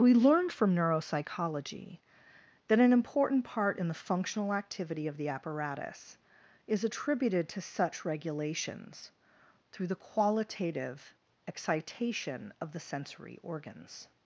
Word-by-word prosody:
We 245 0 +10
learned 310 +9 +7
from 205 - +3
neuropsychology 165 +1 -1 0.7
that 220 +1 +7
an 245 0 +9
important 265 +2 +4
part 205 -4 0
in 180 - -1
the 165 - -2
functional 190 +5 -2
activity 185 -6 -3
of 155 -2 -4
the 150 0 -4
apparatus 150 0 -6 0.5
is 215 0 0
attributed 230 - +1
to 195 - -6
such 175 -1 -2
regulations 155 -1 -5 0.6
through 190 - -5
the 190 - -2
qualitative 185 - -1 0.3
excitation 210 +6 -3
of 165 -1 -8
the 170 - -8
sensory 140 -2 -10
organs. 160 -3 -11
180 Hz, 120 wpm, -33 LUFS, 155-220 Hz, 0.7 s, We